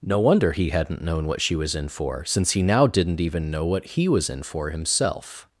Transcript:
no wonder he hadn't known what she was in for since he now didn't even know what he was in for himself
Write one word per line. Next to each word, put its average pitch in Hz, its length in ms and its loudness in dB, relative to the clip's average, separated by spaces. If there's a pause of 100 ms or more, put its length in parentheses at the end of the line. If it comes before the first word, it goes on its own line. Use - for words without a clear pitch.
no 98 160 2
wonder 110 340 4
he 85 180 0
hadn't 80 320 -2
known 80 240 -2
what 76 140 -2
she - 140 0
was 78 200 -4
in 73 120 -4
for 69 380 -6
since - 260 0
he 95 120 2
now 113 240 4
didn't 87 340 2
even 80 300 -2
know 78 160 -2
what 92 180 0
he 170 220 0
was 131 240 2
in 67 100 -8
for 78 300 -6
himself - 760 -2 (120)